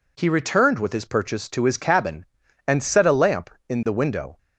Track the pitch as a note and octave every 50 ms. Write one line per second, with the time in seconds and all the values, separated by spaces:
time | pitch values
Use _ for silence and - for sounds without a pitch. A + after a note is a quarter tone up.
0 | _ _ _ - F3 E3+ D#3+ D#3+ - - - F#3+ B3 C#4+ C4+ B2 G#2+ G2 - A2
1 | G#2 _ - A2 G2 - A2+ G#2+ - - - B2 A#2+ C3 B2 - - - E3+ F#3
2 | - E2+ D#2 D#2+ F2 _ _ _ _ _ _ _ _ - C#3+ C#3+ C3+ - - G#3
3 | F#3+ E3+ C#3+ C3 D#3+ G3+ D3 F2+ E2+ - - _ _ _ B2+ A#2+ A2+ A2+ G#2 G#2+
4 | C#3 D3+ G#2 F2 C#2 C2+ C#2 _ _ _ _